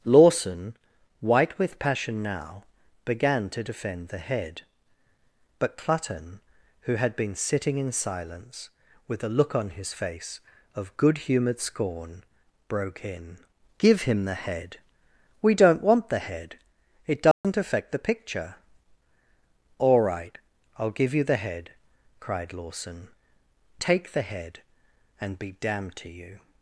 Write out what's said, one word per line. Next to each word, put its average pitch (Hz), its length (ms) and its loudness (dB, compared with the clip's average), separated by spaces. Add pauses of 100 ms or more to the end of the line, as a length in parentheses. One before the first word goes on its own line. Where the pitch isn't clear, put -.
Lawson, 117 720 6 (440)
white 120 400 2
with 185 180 -2
passion 123 460 -4
now, 95 400 -8 (420)
began 120 460 0
to 120 120 -8
defend 92 460 -8
the 87 160 -12
head; 95 380 -6 (960)
but - 200 -4
Clutton, 92 640 -4 (420)
who 123 120 -2
had 113 220 -2
been 104 180 -4
sitting 143 440 -2
in 135 120 -4
silence 90 800 -8 (380)
with 113 160 -4
a 110 40 -4
look 135 280 0
on 104 140 -2
his 95 240 -12
face - 460 -10 (360)
of 101 200 -10
good 151 300 2
humoured 123 340 2
scorn, 85 640 -8 (460)
broke 98 360 -6
in. 87 340 -12 (420)
"Give 214 220 6
him 104 220 0
the 95 120 -2
head. 87 400 -8 (680)
We 214 140 4
don't 175 260 8
want 220 280 4
the 104 100 -2
head. 82 400 -10 (480)
It 147 120 -2
doesn't 185 380 4
affect 123 320 -2
the 139 80 -4
picture." 90 560 -4 (1300)
"All 131 220 6
right, 87 360 -4 (380)
I'll 110 180 -4
give 131 180 0
you 147 120 0
the 127 180 0
head," 85 300 -10 (480)
cried 90 340 -8
Lawson. 87 540 -12 (720)
"Take 180 320 0
the 143 100 -2
head 87 380 -12 (600)
and 98 200 -8
be 98 200 -10
damned 101 360 -4
to - 140 -16
you." 87 300 -18 (220)